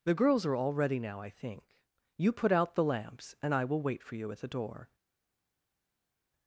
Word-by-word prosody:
The 170 0 +3
girls 250 - +5
are 135 - +2
all 130 +3 0
ready 145 -2 +1
now, 105 -4 -6
I 100 - -10
think. 100 - -13 0.3
You 195 +8 +4
put 225 -3 +1
out 170 -1 +4
the 170 - +3
lamps, 125 -5 -4
and 145 0 -1
I 130 -2 +2
will 150 +3 -1
wait 135 -4 -2
for - - -11
you 110 -1 -6
at 105 - -12
the - - -7
door." - - -7
140 Hz, 205 wpm, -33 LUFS, 120-170 Hz, 0.3 s, girls